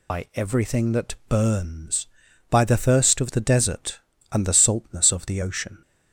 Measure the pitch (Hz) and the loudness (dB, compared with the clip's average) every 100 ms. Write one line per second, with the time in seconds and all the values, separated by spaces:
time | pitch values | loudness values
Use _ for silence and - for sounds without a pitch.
0 | _ 90 - - 101 123 104 120 117 117 | _ -8 -6 -6 -2 -2 0 0 0 -2
1 | - - _ 110 113 104 85 80 80 - | -4 -12 _ 0 2 0 -4 -10 -8 -8
2 | - _ _ _ _ 120 120 120 - 131 | -8 _ _ _ _ 2 4 2 4 4
3 | - - 127 - 113 123 - - - - | 4 0 -2 -2 2 2 2 -4 -10 -16
4 | _ _ _ 107 92 85 - 110 _ 87 | _ _ _ -2 2 4 4 0 _ 0
5 | - 92 - 95 95 - - - _ _ | 0 0 -6 -6 -6 -6 -10 -14 _ _
6 | _ | _